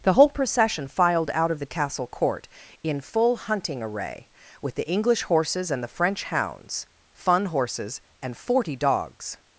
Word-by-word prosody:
The 190 - +5
whole 280 +6 +10
procession 225 - +1
filed 170 +1 +3
out 165 +1 +2
of 160 - -3
the 145 - -5
castle 140 -4 -3
court - - -2 0.3
in 150 -3 -2
full 230 - +2
hunting 185 - -3
array, 105 -2 -7 0.3
with - - -5
the - - -5
English 215 +5 +2
horses 175 +2 +1
and 135 -4 -2
the - - -4
French 175 +9 0
hounds; - - -3 0.3
fun 180 +2 +2
horses, 130 - -2 0.2
and 125 -2 -7
forty 240 - 0
dogs. - - -1
165 Hz, 165 wpm, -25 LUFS, 140-210 Hz, 0.3 s, whole